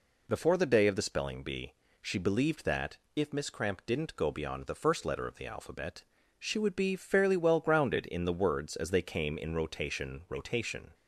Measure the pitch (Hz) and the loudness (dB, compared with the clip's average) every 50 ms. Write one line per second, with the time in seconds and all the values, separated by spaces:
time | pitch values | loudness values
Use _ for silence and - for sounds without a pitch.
0 | _ _ _ _ _ - 110 - - 156 185 180 180 135 120 110 104 104 98 104 | _ _ _ _ _ -4 -4 2 2 2 4 4 2 4 6 6 6 4 4 0
1 | - - _ 73 69 69 65 65 69 71 67 64 64 - _ _ _ _ _ _ | -4 -2 _ -4 -4 -4 -6 -8 -8 -6 -6 -6 -8 -12 _ _ _ _ _ _
2 | - - - 101 87 98 98 113 139 160 151 - - - 71 67 69 - - _ | -10 -4 -4 0 0 0 2 2 0 0 -2 -2 -2 -2 -2 -2 -2 -6 -8 _
3 | _ _ _ 151 151 147 - 143 143 - - - 220 104 98 - _ - 117 139 | _ _ _ -4 -4 -2 -4 -6 -6 -6 -6 -2 -2 -2 -2 -4 _ -2 -2 -2
4 | 160 - - - 85 76 71 - 73 67 65 67 65 - 76 - - 151 170 - | -2 -8 -4 -2 -2 -2 0 -2 -6 -6 -6 -8 -6 -8 -8 -2 0 0 0 0
5 | - 80 69 64 62 62 - - 65 60 - - - - 71 67 69 - - - | -2 -4 -4 -2 -4 -8 -8 -10 -12 -10 -10 -12 -12 -12 -10 -8 -8 -8 -10 -12
6 | _ _ _ _ _ _ _ _ - - - 220 214 208 190 - 190 190 190 185 | _ _ _ _ _ _ _ _ -8 -4 -2 0 0 0 0 0 0 0 -2 -4
7 | - - - 196 196 196 190 180 160 165 165 160 - 160 156 156 143 113 80 - | -2 2 4 4 6 6 4 4 6 6 4 4 4 4 4 4 4 4 2 0
8 | - - - 87 87 90 87 87 98 87 71 69 78 - - - - 82 92 92 | 0 -2 -4 0 0 0 2 4 4 2 2 2 -2 -6 -6 -6 -2 2 2 0
9 | - - - 87 78 76 76 - - 80 80 80 80 78 - - 78 73 - - | 0 0 -4 -2 -2 0 -2 -4 -4 -2 -2 -2 -2 -2 -4 -6 -4 -4 -4 -6
10 | - 67 67 73 85 _ - 69 - - - 120 113 - - - 50 50 - _ | -6 -6 -8 -12 -10 _ -8 -8 -6 -4 -4 -4 -4 -4 -8 -10 -12 -16 -20 _
11 | _ | _